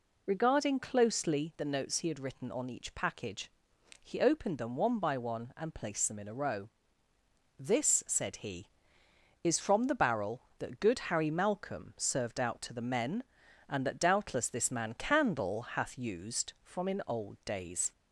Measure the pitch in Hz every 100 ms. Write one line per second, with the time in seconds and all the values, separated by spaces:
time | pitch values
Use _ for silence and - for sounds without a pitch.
0 | _ _ - 196 240 285 285 269 - 254
1 | 233 - - 147 160 - 147 139 - -
2 | 170 131 131 - 127 127 127 120 - -
3 | 175 - 117 95 - _ _ _ _ -
4 | - - 240 311 226 143 117 123 220 233
5 | 170 135 120 113 120 - 160 - 110 104
6 | - 104 101 117 143 104 101 _ _ _
7 | _ _ _ _ _ - 135 254 - -
8 | - - 107 - 110 90 - _ _ _
9 | _ _ _ _ 170 156 - 208 254 277
10 | 135 113 101 120 _ _ - 127 208 254
11 | - 170 156 160 202 196 - 87 98 -
12 | - 139 120 - 123 - - 123 120 127
13 | 120 220 - _ - - - 143 131 -
14 | 175 202 - 123 - 120 - 123 110 113
15 | - 294 269 127 92 107 120 - 123 -
16 | 120 87 101 120 - - - - 185 196
17 | - 117 101 110 - 101 85 90 - _
18 | _